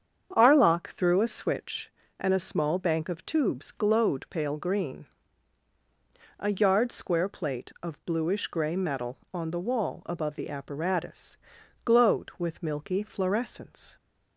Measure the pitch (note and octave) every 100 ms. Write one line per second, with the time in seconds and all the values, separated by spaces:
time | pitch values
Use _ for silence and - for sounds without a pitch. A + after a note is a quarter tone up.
0 | _ _ _ - A#3+ D4+ F#3+ E3+ - -
1 | F3 F3+ A3+ - - C#3+ - - - _
2 | _ - F#3+ F#3 F#3 F3+ D3 F3+ F3+ D#3+
3 | D#3+ E3 - D#4+ A#3+ C3 - - G#3 A3
4 | A3 C3+ - F3 D3 D3 F3+ G3+ D3+ -
5 | D3+ _ _ _ _ _ _ _ _ _
6 | _ _ - - G#3 F#3+ G3+ G3 A#3+ -
7 | - E3 G3 - D#3 B2+ - - E3+ D3+
8 | - E3 D#3+ G#3 - E3+ D3+ F3+ F3+ C3+
9 | B2 C3 _ F3+ D#3+ F3 G3 B3+ D#3 D#3
10 | - E3+ D3+ C#3+ C#3 C#3+ - C#3+ E3+ F#3
11 | C3+ - - - - - - _ - A#3
12 | A#3 D3 - - F3 - D#3+ D3 - F#3
13 | G#3 - F#3 G#3 A#3+ - A2 - - -
14 | _ _ _